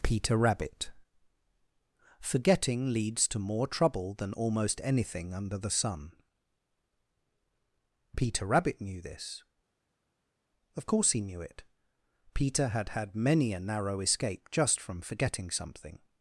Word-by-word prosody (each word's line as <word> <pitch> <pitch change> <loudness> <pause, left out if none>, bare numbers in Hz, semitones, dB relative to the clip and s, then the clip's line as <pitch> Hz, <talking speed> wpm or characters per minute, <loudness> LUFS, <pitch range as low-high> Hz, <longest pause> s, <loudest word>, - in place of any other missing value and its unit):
Peter 110 0 +2
Rabbit. 115 -3 +1 1.3
Forgetting 135 -4 +2
leads 110 0 +3
to 110 - -3
more 105 +6 -2
trouble 100 - +1
than 100 0 -6
almost 110 -2 0
anything 105 -9 -1
under 100 +2 -6
the 100 +2 -6
sun. 80 -3 0 2.0
Peter 110 -5 -1
Rabbit 145 - +2
knew 95 -3 -9
this. - - -10 1.3
Of - - -9
course 220 -1 +5
he 120 - -1
knew 95 -4 -9
it. - - -14 0.7
Peter 140 -1 +1
had 110 -3 -3
had 105 -1 -6
many 130 0 +3
a 90 - -6
narrow 100 0 -3
escape 95 - +1
just - - +4
from 90 -2 -10
forgetting 90 0 -3
something. - - -6
110 Hz, 120 wpm, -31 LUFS, 95-125 Hz, 2.0 s, course